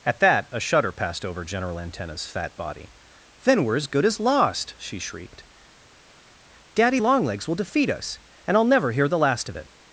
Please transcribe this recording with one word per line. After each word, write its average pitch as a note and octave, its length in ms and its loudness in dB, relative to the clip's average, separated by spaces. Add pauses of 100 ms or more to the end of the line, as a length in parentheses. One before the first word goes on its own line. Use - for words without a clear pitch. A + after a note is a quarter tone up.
At B2 140 -2
that D#3 320 4
a A#2+ 80 -4
shudder A#2+ 320 2
passed F2 340 -6
over F2+ 200 -6
General F2+ 340 -6
Antenna's E2+ 460 -10
fat E2+ 300 -8
body. D2+ 360 -10 (520)
"Then A#3+ 200 4
we're A2 120 2
as C#3+ 100 -2
good C#3+ 200 0
as A3 140 2
lost!" A3 600 0
she - 180 -10
shrieked. - 460 -12 (1300)
"Daddy B3 260 4
Longlegs G#3+ 480 2
will E3 80 -2
defeat G3+ 340 0
us. - 300 -6 (260)
And F#3 100 2
I'll A3 100 6
never A#3 260 4
hear C#3 160 2
the E3 100 0
last C#3 320 0
of F2+ 80 -10
it." D2+ 140 -12 (240)